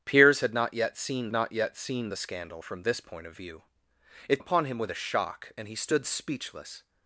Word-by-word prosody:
Piers 140 0 +10
had - - 0
not 120 0 0
yet 115 -1 -1
seen 125 -5 -3
not 115 0 0
yet 110 -1 -2
seen 120 -5 -5
the - - -6
scandal 85 -2 -8
from 90 +2 -11
this 120 +4 0
point 80 0 -14
of 80 - -18
view. 85 -4 -13 0.6
It 140 - +3
upon 175 -3 +2
him 130 -4 -6
with 110 - -3
a - - -5
shock, - - -3
and 110 -1 -10
he 110 - -11
stood 145 +3 0
speechless. - - -5
115 Hz, 215 wpm, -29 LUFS, 100-135 Hz, 0.6 s, Piers